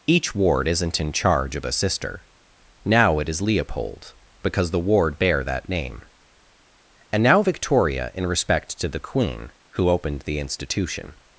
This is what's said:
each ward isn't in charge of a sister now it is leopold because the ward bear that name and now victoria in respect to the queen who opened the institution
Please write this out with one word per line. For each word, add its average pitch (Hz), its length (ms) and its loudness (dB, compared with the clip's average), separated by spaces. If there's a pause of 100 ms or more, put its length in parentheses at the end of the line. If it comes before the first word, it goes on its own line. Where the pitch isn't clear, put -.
each 170 260 2
ward 78 340 2
isn't 85 320 0
in 76 140 -2
charge 69 420 0
of 67 100 -6
a 64 60 -4
sister - 540 -4 (580)
now 101 360 4
it 76 100 -2
is 80 120 -4
leopold 78 760 -4 (260)
because 90 300 0
the 92 80 0
ward 87 400 2
bear 78 240 2
that 65 260 -6
name 71 340 -6 (1080)
and 107 100 0
now 151 200 6
victoria 87 760 0
in 92 120 -4
respect - 540 -2
to 87 80 -2
the 73 120 -6
queen 62 520 -4 (200)
who 87 180 2
opened 73 320 -2
the 76 180 -4
institution - 760 -6 (240)